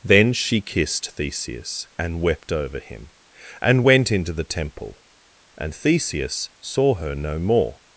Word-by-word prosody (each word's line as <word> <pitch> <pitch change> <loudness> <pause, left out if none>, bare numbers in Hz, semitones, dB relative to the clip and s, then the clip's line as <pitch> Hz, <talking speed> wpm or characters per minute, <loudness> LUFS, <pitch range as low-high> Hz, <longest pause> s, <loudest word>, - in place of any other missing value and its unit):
Then 105 +5 +7
she 115 -2 +1
kissed - - -2
Theseus, 70 -1 -6
and 85 0 -5
wept 85 - -1
over - - -4
him; - - -17 0.5
and 125 +1 +4
went 130 -2 +7
into 90 -5 -1
the 80 -1 -6
temple, 80 -3 -8 0.5
and 75 0 -7
Theseus 155 - -1
saw 135 0 +2
her 75 -7 -7
no 75 +2 -5
more. 110 +7 +1
90 Hz, 145 wpm, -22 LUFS, 80-125 Hz, 0.5 s, Then